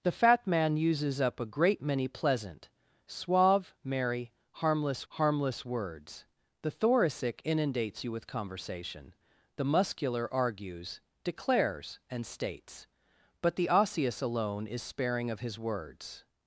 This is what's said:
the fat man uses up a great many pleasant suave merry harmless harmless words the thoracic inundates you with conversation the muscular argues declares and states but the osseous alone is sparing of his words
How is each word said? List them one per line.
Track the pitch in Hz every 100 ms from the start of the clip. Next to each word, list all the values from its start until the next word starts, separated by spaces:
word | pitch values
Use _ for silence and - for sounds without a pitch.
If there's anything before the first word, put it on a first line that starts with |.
the | 180
fat | - 233 240 -
man | 165 160 151
uses | 165 151 143 135
up | 127 -
a |
great | 113 131 175 208
many | 147 139 131
pleasant | - 151 127 104 76 - _ _ _
suave | - - - 185 185 196 185 _
merry | 135 135 127 123 120 _ _
harmless | - 160 156 147 131 -
harmless | - 151 147 139 -
words | 123 120 95 78 76 - - _ _ _
the | 156
thoracic | - 226 254 170 - 123 -
inundates | 151 156 147 123 110 -
you | 123
with | 113 -
conversation | 120 101 92 - 90 85 78 67 - _ _ _
the | -
muscular | 139 156 156 - 139 120 117
argues | 131 123 101 98 87 87 - _ _
declares | - - - 247 123 78 - - _
and | 123 117
states | - 107 - - - - _ _ _ _ _
but | 175
the | 175 175
osseous | 180 208 - 131 -
alone | 127 117 107 104 107
is | 120
sparing | - - 123 123 120
of | 110
his | 120 107
words | 113 101 76 65 - - _ _